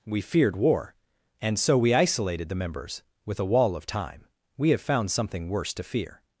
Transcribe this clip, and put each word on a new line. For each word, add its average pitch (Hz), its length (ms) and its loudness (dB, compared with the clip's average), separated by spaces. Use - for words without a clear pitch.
We 107 140 -2
feared 113 360 2
war, 101 400 0
and 110 200 -2
so - 180 2
we 120 160 4
isolated 95 560 0
the 92 60 -4
members - 480 -6
with 104 160 -6
a 101 60 0
wall 107 300 4
of 78 100 -8
time. 90 400 -8
We 151 140 2
have 120 100 2
found 113 300 0
something 95 360 -4
worse 95 280 -4
to 95 80 -6
fear. - 400 -6